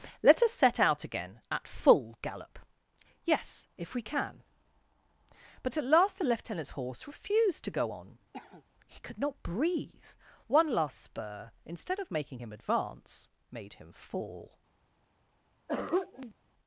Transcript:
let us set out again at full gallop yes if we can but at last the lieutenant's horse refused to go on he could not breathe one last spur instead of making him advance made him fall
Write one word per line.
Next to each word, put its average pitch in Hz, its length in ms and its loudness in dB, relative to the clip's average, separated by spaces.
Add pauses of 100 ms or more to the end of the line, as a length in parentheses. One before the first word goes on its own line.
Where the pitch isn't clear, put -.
(240)
let 285 180 8
us 466 100 4
set - 280 4
out 170 240 2
again 92 380 -8 (100)
at - 160 -4
full 131 540 4
gallop - 360 -8 (680)
yes - 440 0 (100)
if - 160 -8
we 247 80 -2
can 214 420 -6 (1200)
but 254 140 -2
at 294 60 0
last 330 340 6
the 381 60 -2
lieutenant's 226 480 0
horse 127 340 -6
refused 403 600 0
to 190 60 0
go 123 200 0
on 95 280 -10 (680)
he - 140 -20
could - 180 -12
not 277 240 -4
breathe 233 640 -2 (400)
one 302 220 4
last 165 340 0
spur 107 480 -8 (140)
instead 359 340 -4
of 392 120 -8
making 151 280 -6
him 113 160 -10
advance 113 760 -4 (220)
made 107 240 -10
him 82 160 -18
fall - 680 -10 (2000)